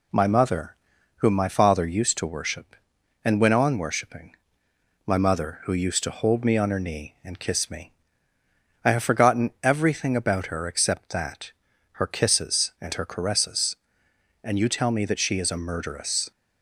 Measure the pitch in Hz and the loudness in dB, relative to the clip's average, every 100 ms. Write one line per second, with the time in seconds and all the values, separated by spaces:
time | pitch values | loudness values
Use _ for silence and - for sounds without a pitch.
0 | _ 101 101 110 127 85 76 _ _ _ | _ 0 2 4 2 0 -6 _ _ _
1 | _ _ 117 98 95 - 104 92 85 92 | _ _ 2 2 0 4 6 6 0 -2
2 | 120 - 82 78 - - - - _ _ | -2 -2 -6 -6 -8 -8 -12 -20 _ _
3 | _ _ 117 104 110 113 143 120 80 - | _ _ 0 4 4 4 2 0 -4 -6
4 | - 78 82 _ _ _ _ _ _ _ | -8 -18 -20 _ _ _ _ _ _ _
5 | - 92 95 92 78 - - 92 92 - | 0 2 4 2 -2 -8 -4 -2 -2 -2
6 | - - 110 117 117 113 104 98 90 78 | -6 -2 0 2 2 2 0 -2 -4 -8
7 | 76 _ 92 87 - 87 - 80 80 _ | -12 _ -16 -8 -4 -4 -4 -10 -16 _
8 | _ _ _ _ _ _ _ _ 123 117 | _ _ _ _ _ _ _ _ 0 2
9 | - 120 120 120 117 _ 131 143 160 143 | 0 6 6 6 -2 _ 0 2 2 0
10 | 139 123 110 95 - 80 85 - - 90 | -2 0 0 -2 -2 -6 -6 -2 0 -2
11 | _ 90 76 - - _ _ _ _ - | _ -6 -6 -10 -18 _ _ _ _ -6
12 | 92 - 113 - 80 - - _ 85 - | -4 0 2 2 0 -2 -4 _ -10 -8
13 | - - 92 104 - - - - _ _ | -6 -4 -2 0 -2 -2 -4 -6 _ _
14 | _ _ _ _ 113 101 113 - 123 113 | _ _ _ _ -4 0 0 0 0 0
15 | 101 101 - 95 87 87 85 85 76 71 | -2 -2 -2 -2 -2 -4 -4 -6 -6 -10
16 | - - - _ _ _ | -6 -6 -6 _ _ _